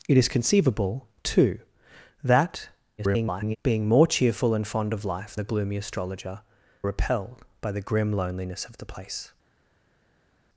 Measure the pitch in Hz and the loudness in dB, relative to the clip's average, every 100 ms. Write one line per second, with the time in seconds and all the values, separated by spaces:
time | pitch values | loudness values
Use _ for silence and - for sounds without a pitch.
0 | - 131 120 123 - 202 147 104 95 127 | 6 4 4 0 4 4 4 0 -4 -4
1 | - _ - - 120 92 _ _ _ - | -12 _ 0 4 4 2 _ _ _ -20
2 | - _ 127 123 170 - - _ _ - | -20 _ 2 4 2 -6 -18 _ _ -4
3 | 101 98 113 92 107 110 131 110 107 120 | 0 0 -2 -4 -4 -2 -2 0 4 6
4 | 151 - 123 110 120 110 107 113 107 104 | 6 4 0 2 0 0 -2 -2 -2 -4
5 | 98 90 95 - 101 107 101 101 - - | -4 -6 -8 -8 -4 -2 -2 -4 -6 -6
6 | 92 95 92 95 _ _ _ _ 101 - | -6 -6 -10 -12 _ _ _ _ -4 -2
7 | - 117 98 120 - _ 110 101 98 107 | 0 0 -4 -14 -20 _ -6 -4 0 0
8 | 107 101 90 92 92 90 - - 104 - | 2 0 -2 -4 -6 -8 -12 -14 -14 -14
9 | 92 - - _ _ _ _ _ _ _ | -12 -12 -14 _ _ _ _ _ _ _
10 | _ _ _ _ _ | _ _ _ _ _